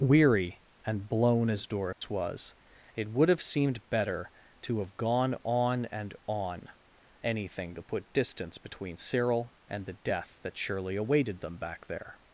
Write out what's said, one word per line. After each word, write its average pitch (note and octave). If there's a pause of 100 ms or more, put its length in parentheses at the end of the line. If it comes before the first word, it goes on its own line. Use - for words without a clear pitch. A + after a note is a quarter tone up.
Weary B2+ (260)
and G#2+
blown A#2
as G2+
Doris F#2+
was, F#2 (400)
it G#2+
would C#3
have F3
seemed C#3 (100)
better G2 (320)
to A2+
have G2
gone B2
on B2
and G#2 (100)
on F#2+ (640)
anything G2
to E2+
put -
distance F#2
between -
Cyril A#2+ (180)
and G2+
the -
death F#2 (120)
that -
surely F#2+
awaited A2
them E2+
back E2
there. - (140)